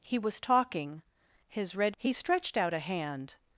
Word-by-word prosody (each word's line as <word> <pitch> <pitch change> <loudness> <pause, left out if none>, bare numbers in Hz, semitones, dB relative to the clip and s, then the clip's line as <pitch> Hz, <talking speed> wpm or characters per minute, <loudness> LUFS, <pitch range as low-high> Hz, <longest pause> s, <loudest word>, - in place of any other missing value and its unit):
He 250 - -1
was 215 -3 -2
talking, 170 - +2 0.4
his 195 -4 -5
red 205 0 +2
he 255 +1 0
stretched 355 +7 0
out 170 - +2
a - - +1
hand! 150 -5 -5
200 Hz, 170 wpm, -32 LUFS, 160-250 Hz, 0.4 s, talking